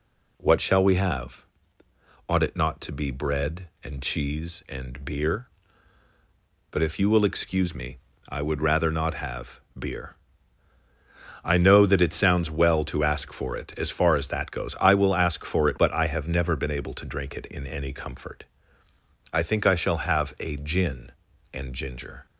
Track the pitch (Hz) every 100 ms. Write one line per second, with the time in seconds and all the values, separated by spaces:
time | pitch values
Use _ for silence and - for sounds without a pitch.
0 | _ _ _ _ 76 80 - 95 95 92
1 | 95 67 60 - _ _ _ _ _ _
2 | _ _ - 85 80 - 85 - - 73
3 | 71 64 71 71 71 87 90 _ - 69
4 | - 78 71 76 85 - - 67 64 67
5 | 67 71 76 120 127 _ _ _ _ _
6 | _ _ _ _ _ _ _ 78 80 -
7 | 101 110 101 - - 92 90 82 64 64
8 | _ _ - 71 76 76 76 78 80 80
9 | 80 78 67 60 57 - _ - 73 60
10 | - - _ _ _ _ _ _ _ _
11 | _ - - - - 90 90 101 101 95
12 | 85 - 95 90 82 78 85 80 76 76
13 | 76 73 - - 65 58 - - - -
14 | 123 76 69 69 - - 52 - 95 101
15 | 98 90 90 - - 82 76 69 80 78
16 | 82 78 73 85 85 76 76 71 65 -
17 | 69 73 69 - - - 64 73 69 69
18 | - 64 - - - _ _ _ _ _
19 | _ _ - 82 82 110 101 92 95 82
20 | 85 78 73 - 80 73 73 82 85 64
21 | 58 _ _ _ _ 65 65 64 67 60
22 | - - -